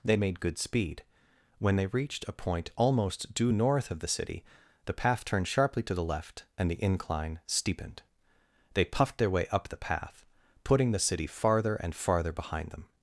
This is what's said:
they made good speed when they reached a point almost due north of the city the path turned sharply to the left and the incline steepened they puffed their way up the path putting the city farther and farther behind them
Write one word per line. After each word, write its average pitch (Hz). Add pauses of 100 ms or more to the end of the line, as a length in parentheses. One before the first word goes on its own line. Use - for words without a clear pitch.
they 107
made 98
good 85
speed - (560)
when 101
they 95
reached 131
a 107
point 85
almost 117
due 120
north 123
of 82
the -
city 85 (420)
the 92
path 123
turned 92
sharply 135
to 98
the 87
left 80 (120)
and 90
the -
incline 80
steepened - (720)
they 101
puffed -
their 110
way 92
up -
the -
path - (380)
putting 131
the 101
city 82
farther 110
and 85
farther 85
behind 80
them - (140)